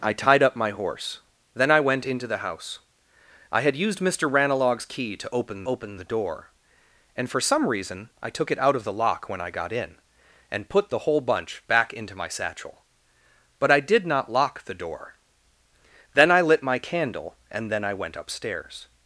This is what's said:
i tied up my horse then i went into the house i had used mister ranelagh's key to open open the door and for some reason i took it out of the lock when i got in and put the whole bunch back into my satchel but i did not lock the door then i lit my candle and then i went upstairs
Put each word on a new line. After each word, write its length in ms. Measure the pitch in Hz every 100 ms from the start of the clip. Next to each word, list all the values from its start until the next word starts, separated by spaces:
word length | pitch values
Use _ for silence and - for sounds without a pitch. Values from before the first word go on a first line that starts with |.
i 120 | 107
tied 280 | 107 135 139
up 140 | 135
my 160 | 117 110
horse 500 | 101 92 - - - _ _ _
then 160 | 117 135
i 100 | 156
went 280 | 135 131 135
into 180 | 127
the 140 | 120 104
house 400 | 98 82 - - _ _ _ _ _ - _
i 100 | 110
had 140 | 143
used 260 | 135 214 185
mister 260 | 185 175 156
ranelagh's 580 | 139 139 135 127 120
key 300 | - - 120
to 140 | 92 -
open 360 | 123 110 98
open 340 | 98 123 104 98
the 80 | 92
door 440 | 113 95 78 - _ _ _ _ _ _
and 160 | - 123
for 120 | 135
some 240 | - 294 233
reason 420 | 107 92 92 113 _
i 80 | 117
took 200 | - 156
it 80 | -
out 160 | 135
of 100 | 135
the 80 | 107
lock 360 | 101 110 87 -
when 140 | 92
i 80 | 87
got 200 | 90 85
in 300 | 117 - - _ _ _ _ _
and 200 | 104 101
put 180 | 196 -
the 120 | 117
whole 200 | - 151
bunch 420 | 123 101 82 - -
back 260 | 117 113
into 240 | - 104 95
my 120 | 85
satchel 580 | - 90 - - - _ _ _ _ _ _ _ _
but 120 | 139
i 100 | 143
did 260 | 135 220 175
not 260 | 139 123
lock 320 | 120 139 -
the 80 | -
door 460 | 90 85 73 - _ _ _ _ _ _ _ _ - _
then 160 | 139 156
i 100 | 180
lit 220 | 165 156
my 160 | 135 127
candle 580 | - 175 143 85 80 _ _
and 200 | 110 110
then 140 | 107
i 80 | 101
went 240 | 98 85 80
upstairs 720 | - - 113 87 - - - _